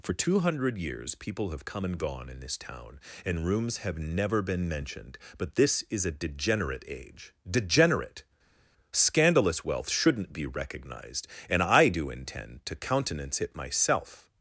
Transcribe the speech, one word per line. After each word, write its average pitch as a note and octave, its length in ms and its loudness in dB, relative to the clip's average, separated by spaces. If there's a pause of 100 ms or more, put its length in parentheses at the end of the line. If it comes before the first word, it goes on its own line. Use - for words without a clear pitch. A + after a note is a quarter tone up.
'For - 120 -2
two F#3 260 2
hundred C#3 380 0
years B1 380 -6
people G2+ 360 -4
have D2+ 140 -8
come G2 200 -4
and F#2 140 -2
gone C2+ 320 -4
in C2 100 -12
this B1+ 180 -8
town, A#1 420 -14 (260)
and E2 200 0
rooms A2+ 340 2
have E2+ 180 -4
never F#2+ 440 0
been F2+ 280 0
mentioned. C#2 480 -8 (200)
But E2+ 180 -6
this - 340 4
is G2 160 -2
a F2 60 0
degenerate D2 760 -2
age. - 460 -14 (160)
Degenerate! G#2+ 720 4 (680)
Scandalous D3+ 720 4
wealth C2+ 260 -2
shouldn't A#2 440 2
be D2+ 120 -4
recognized, C2 800 -8 (240)
and F2 140 2
I B2+ 240 6
do D#2+ 220 0
intend A#1+ 560 -10
to - 100 -6
countenance D#2 640 -2
it - 160 -4
myself!' - 760 -2 (100)